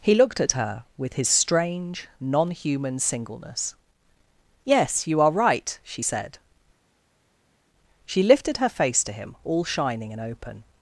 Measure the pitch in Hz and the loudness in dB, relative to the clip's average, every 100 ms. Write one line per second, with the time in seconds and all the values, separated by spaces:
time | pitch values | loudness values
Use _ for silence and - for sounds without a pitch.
0 | - 214 262 - - 131 107 107 - - | 4 6 6 4 0 0 -4 -6 -14 -8
1 | 131 - 123 - - 165 170 175 175 175 | -6 -2 2 2 4 2 0 -6 -8 -10
2 | - _ 131 143 170 170 151 139 139 131 | -14 _ 0 2 2 -2 -2 -2 -2 -2
3 | - 123 113 117 - 120 - - _ _ | -2 -2 -8 -12 -10 -8 -8 -10 _ _
4 | _ _ _ _ _ _ - 269 139 - | _ _ _ _ _ _ 2 2 2 -2
5 | - 156 151 175 233 127 - - - - | -2 2 4 4 2 0 -4 -12 -14 -8
6 | 113 110 - - _ _ _ _ _ _ | -4 -4 -8 -16 _ _ _ _ _ _
7 | _ _ _ _ _ _ _ _ _ _ | _ _ _ _ _ _ _ _ _ _
8 | - 190 196 285 - 285 247 - 139 117 | -2 0 6 6 4 -2 -2 0 0 0
9 | - 104 101 - - 165 170 - 139 113 | -4 -8 -12 -10 -2 -2 0 -2 -2 -4
10 | 110 110 113 117 127 107 107 _ | -8 -8 -8 -10 -12 -14 -20 _